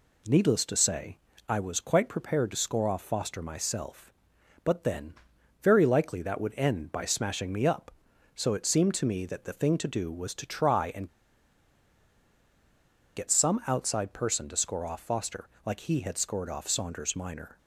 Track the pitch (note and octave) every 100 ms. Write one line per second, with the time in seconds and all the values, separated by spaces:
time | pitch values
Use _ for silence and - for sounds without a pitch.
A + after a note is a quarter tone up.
0 | _ _ G#2+ D3+ G3 G#2+ - G2 - D#2
1 | - - _ - - G#2+ F#2 E2+ - F3+
2 | A#3+ F3 - D#3 A2+ - - A#2 G#2+ F#2
3 | - G#2+ G2+ - E2 D#2+ - G#2+ C#2+ -
4 | - _ _ _ _ _ - F3 B2+ D2+
5 | D2+ - _ _ _ _ F#3+ G#3+ C#3+ B2+
6 | - F#2 E2 G2 G#2+ - C#3 G2 D#2 E2+
7 | F2 - G#2 - F#2 G2 C#3+ - - -
8 | _ _ _ - C3 G2+ - D#3 F#3 -
9 | B2+ F#2+ F#2 F#2 - - C#3+ D#3+ D3+ A2
10 | E2+ E2+ F2+ - - - D3+ A2 E2 -
11 | F#2+ _ _ _ _ _ _ _ _ _
12 | _ _ _ _ _ _ _ _ _ _
13 | _ - - - D3 A3 - B2+ - A2
14 | G2 - A#2 - D2 F2+ - F2+ E2+ D#2+
15 | - A2+ - - - _ - G#2 - D#3
16 | - - - G2+ E2+ D2 - - F2+ E2
17 | - F#2 F2+ D#2 - -